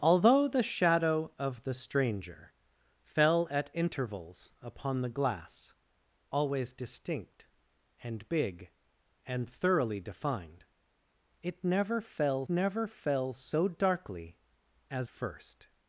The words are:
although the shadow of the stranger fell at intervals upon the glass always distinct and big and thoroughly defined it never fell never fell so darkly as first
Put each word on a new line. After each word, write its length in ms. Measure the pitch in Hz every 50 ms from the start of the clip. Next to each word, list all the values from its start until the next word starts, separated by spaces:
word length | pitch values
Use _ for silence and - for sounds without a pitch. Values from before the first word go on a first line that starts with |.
although 460 | - 160 180 180 175 233 262 277 285
the 160 | 277 - 262 220
shadow 680 | - - - 185 170 165 165 165 160 156 156 160 - _
of 240 | - 139 135 131 -
the 120 | - 131 127
stranger 800 | 127 - - - 139 135 120 104 98 87 87 80 - - - _ _ _ _ _ _ _ _ _ _ _
fell 440 | - - 156 151 156 170 170 170 160
at 180 | 143 143 147 - -
intervals 760 | 170 170 165 - - 127 104 101 92 82 82 92 - - - _ _
upon 400 | - 120 - - - 135 135 127
the 80 | 127 123
glass 640 | 117 139 139 127 104 85 82 - - - - - _ _ _ _ _ _ _ _ _ _ _ _
always 420 | - 143 151 139 139 135 127 123 -
distinct 720 | - 127 - - - _ - 165 117 87 _ _ - - _ _ _ _ _ _ _ _ _ _ _ -
and 260 | 120 113 107 104 _
big 420 | 170 160 131 101 90 87 90 - _ _ _ _ _ _ _ _ _ _ _
and 220 | - 127 127 123 113
thoroughly 500 | - - - 185 185 165 123 113 107 101
defined 680 | 87 107 95 - - 143 131 101 85 78 82 - - _ _ _ _ _ _ _ _ _ _ _ _ _ _ _
it 200 | - 175 175 _
never 380 | - 180 180 196 202 190 233 226
fell 440 | 220 - - - 151 143 135 135 135
never 400 | 131 175 175 190 196 185 220 226
fell 460 | 208 - - - 151 143 131 131 131
so 360 | 123 - - - - 156 175
darkly 720 | 196 165 _ 196 185 185 170 - - 95 85 82 82 - _ _ _ _ _ _ _ _ _ _ _
as 200 | 143 127 127 -
first 600 | - - 123 98 82 - - - - _ - _ _ _ _